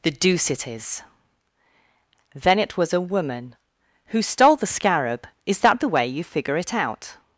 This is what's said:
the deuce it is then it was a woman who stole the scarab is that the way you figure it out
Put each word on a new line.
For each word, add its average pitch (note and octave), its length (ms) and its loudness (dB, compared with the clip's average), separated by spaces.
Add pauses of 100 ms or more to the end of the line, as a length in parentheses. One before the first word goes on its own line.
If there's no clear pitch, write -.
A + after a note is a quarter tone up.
the E3 80 0
deuce F3+ 380 2
it - 180 -4
is - 360 -12 (1300)
then F3+ 240 2
it - 180 -2
was E3+ 160 0
a F3+ 100 0
woman C#3 540 -6 (520)
who A3 160 -2
stole C#4+ 320 6
the B3 100 -4
scarab C#3+ 600 -2 (180)
is G3 140 -2
that - 240 4
the C#4+ 80 -2
way C3+ 180 2
you C3+ 160 -6
figure C#3+ 340 -4
it F3 160 -4
out D3 440 -6 (200)